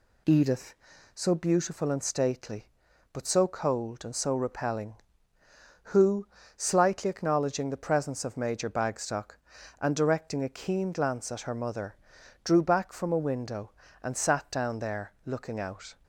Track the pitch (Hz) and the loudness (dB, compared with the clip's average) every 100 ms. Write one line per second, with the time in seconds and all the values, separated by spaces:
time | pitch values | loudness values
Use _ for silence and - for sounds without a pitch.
0 | _ _ - 156 135 127 - - _ - | _ _ 4 6 6 0 -4 -20 _ -20
1 | - - - 170 170 170 170 160 147 139 | -20 -4 0 0 2 2 0 -4 -2 -2
2 | - - 131 123 - 104 - _ _ _ | -2 0 0 0 -8 -12 -12 _ _ _
3 | _ 135 - 185 185 - 156 123 117 117 | _ -10 0 2 2 0 0 0 -2 -10
4 | 117 123 143 131 127 - 120 110 107 110 | -10 -6 -2 0 -2 -2 -4 -4 -6 -14
5 | _ _ _ _ _ - - _ - 196 | _ _ _ _ _ -20 -20 _ 2 6
6 | 196 202 202 - - - - 185 185 190 | 6 4 -6 -20 -20 -8 0 4 4 2
7 | 196 180 165 151 143 135 139 135 - 151 | -4 -2 0 2 2 -2 -4 -4 0 0
8 | 143 131 123 127 120 113 117 113 113 107 | 0 -6 -6 -4 -4 -2 -2 0 0 -2
9 | - 104 - - _ - - _ 147 147 | -6 -6 -6 -20 _ -20 -20 _ -2 2
10 | 151 160 - 143 135 - - 190 190 170 | 2 2 0 -4 -4 -6 -4 -2 -2 0
11 | 139 123 - 120 - 117 120 113 101 - | -2 -2 -8 -8 -6 -4 -4 -4 -8 -10
12 | _ - - _ - 170 165 180 190 - | _ -20 -20 _ 4 4 6 2 0 -6
13 | 175 170 147 127 117 107 107 _ - - | -2 0 0 -2 -4 -8 -10 _ -20 -10
14 | - 127 - 143 - 135 123 113 110 104 | -6 -2 2 0 0 -4 -2 -2 -4 -4
15 | 101 _ 131 127 - 110 95 101 - - | -8 _ -8 -8 -6 -4 -4 -6 -16 -20